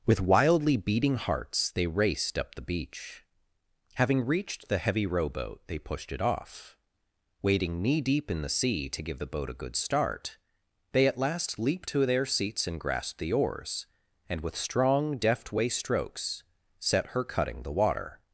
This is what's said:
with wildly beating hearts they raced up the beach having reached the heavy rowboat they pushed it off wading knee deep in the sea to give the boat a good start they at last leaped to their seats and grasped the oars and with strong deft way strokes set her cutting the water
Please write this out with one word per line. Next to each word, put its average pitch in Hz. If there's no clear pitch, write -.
with 107
wildly 139
beating 117
hearts -
they 87
raced 85
up -
the -
beach -
having 131
reached 165
the 101
heavy 104
rowboat 71
they 80
pushed -
it 67
off -
wading 87
knee 139
deep 139
in 80
the 73
sea 80
to -
give 76
the 73
boat 69
a 65
good 65
start -
they 135
at 127
last 147
leaped 147
to 139
their 127
seats -
and 85
grasped 65
the 82
oars -
and 82
with 82
strong 139
deft 113
way 110
strokes -
set -
her 127
cutting 64
the 71
water 80